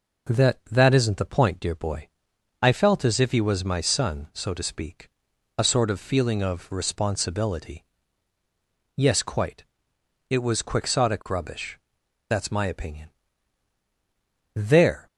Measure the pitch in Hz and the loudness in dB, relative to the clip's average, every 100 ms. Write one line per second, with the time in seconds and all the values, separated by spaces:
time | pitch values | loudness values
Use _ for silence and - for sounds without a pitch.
0 | _ _ - 120 131 - - 110 131 131 | _ _ -4 2 2 2 -2 4 6 6
1 | 113 98 101 - 113 90 87 80 80 76 | 2 -2 -2 2 2 0 -6 -4 -6 -6
2 | - _ _ _ _ _ 127 - 208 196 | -10 _ _ _ _ _ 2 4 2 4
3 | 123 107 127 123 104 98 92 90 - - | 0 2 2 2 0 0 -2 -2 -2 0
4 | 101 73 76 - - 90 - - 78 _ | -2 -4 -10 -10 -8 -6 -8 -8 -12 _
5 | - _ _ _ _ - 110 123 110 98 | -20 _ _ _ _ -2 0 2 2 -2
6 | - 135 120 107 95 87 - 92 - - | 0 0 0 0 -2 -4 -6 -6 -6 -2
7 | 104 98 - 95 110 85 - 78 _ _ | -2 -2 -4 -2 -4 -4 -10 -18 _ _
8 | _ _ _ _ _ _ _ _ _ - | _ _ _ _ _ _ _ _ _ 0
9 | 135 104 - - 87 - _ _ _ _ | 2 2 -2 -4 -4 -6 _ _ _ _
10 | _ _ _ 131 120 110 - 120 - - | _ _ _ -2 0 -2 -2 -4 -2 0
11 | 120 104 - 90 82 78 - - _ _ | 0 0 -4 -6 -6 -12 -12 -14 _ _
12 | _ _ _ 107 - 104 101 82 85 76 | _ _ _ -4 -2 -2 -2 -4 -10 -10
13 | 78 _ _ _ _ _ _ _ _ _ | -18 _ _ _ _ _ _ _ _ _
14 | _ _ _ _ _ 110 104 156 147 - | _ _ _ _ _ -6 4 6 6 2
15 | - | -14